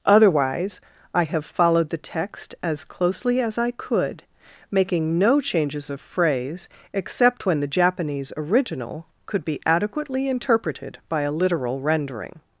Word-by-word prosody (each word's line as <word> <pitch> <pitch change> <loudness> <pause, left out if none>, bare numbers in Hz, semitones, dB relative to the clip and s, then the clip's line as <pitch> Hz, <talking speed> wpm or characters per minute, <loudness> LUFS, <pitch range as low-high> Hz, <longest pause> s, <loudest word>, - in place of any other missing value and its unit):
Otherwise 185 -3 +5 0.3
I 175 -1 +3
have 155 0 -3
followed 165 -2 +3
the 165 - -3
text 160 +5 -5
as 160 -2 -2
closely 190 +9 0
as 230 -3 -1
I 235 +1 +1
could, 240 - -2 0.5
making 175 -4 +1
no 235 +10 +5
changes 150 - -1
of 140 -1 -7
phrase 155 -1 -1 0.2
except 245 +6 +2
when 175 -6 +2
the 145 - -1
Japanese 150 -4 0
original 155 - -1 0.2
could 200 - -3
be 155 -3 -3
adequately 260 - +1
interpreted 245 -3 -1
by 155 -2 -1
a 145 0 -1
literal 155 -6 0
rendering. 135 - -2
170 Hz, 140 wpm, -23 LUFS, 150-210 Hz, 0.5 s, Otherwise